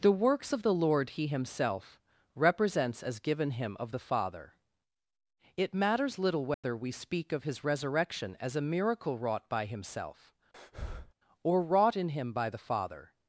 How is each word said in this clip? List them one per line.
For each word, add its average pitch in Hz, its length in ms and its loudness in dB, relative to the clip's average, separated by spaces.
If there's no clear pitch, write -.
The 202 180 6
works 262 320 2
of 233 120 -2
the 214 100 4
Lord 156 380 4
he 151 160 -4
himself 127 720 -2
represents 156 680 2
as 110 160 -4
given 151 320 0
him 113 280 -4
of 117 140 -6
the 127 60 -6
Father: 90 560 -4
it 185 160 -2
matters 220 440 0
little 165 280 2
whether 131 280 -2
we 120 160 -4
speak - 440 -4
of 139 100 -4
his 147 220 -4
resurrection 143 760 -2
as 127 160 -4
a 147 60 0
miracle 170 560 -2
wrought 113 320 -2
by 110 160 -2
himself, 101 680 -10
or 175 220 2
wrought 196 320 4
in 180 140 -2
him 135 240 -4
by 113 180 -2
the 110 120 -12
Father. 87 500 -4